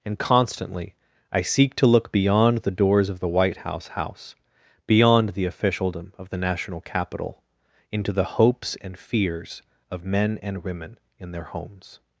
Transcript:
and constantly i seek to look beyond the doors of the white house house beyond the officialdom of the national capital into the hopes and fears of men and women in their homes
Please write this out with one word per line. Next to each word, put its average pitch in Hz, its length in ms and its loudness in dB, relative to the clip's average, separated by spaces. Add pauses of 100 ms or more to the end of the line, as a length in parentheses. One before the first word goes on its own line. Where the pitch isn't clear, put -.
and 104 140 -6
constantly - 760 0 (360)
i 98 100 0
seek 135 340 2
to - 120 4
look 117 240 4
beyond 107 480 4
the - 120 -2
doors 98 380 2
of 92 100 -8
the 90 80 -4
white 90 300 2
house 82 320 -8
house - 460 -10 (520)
beyond 113 420 6
the 92 160 -4
officialdom 90 720 -4
of 92 120 -16
the 95 80 -6
national 90 440 -4
capital - 640 -6 (480)
into 104 200 -4
the 92 240 -2
hopes - 460 2
and 92 160 -12
fears 87 640 -4 (280)
of 87 160 -10
men 104 360 -2
and 95 220 -8
women 87 360 -10 (200)
in 90 120 -12
their 85 140 -8
homes - 560 -14 (180)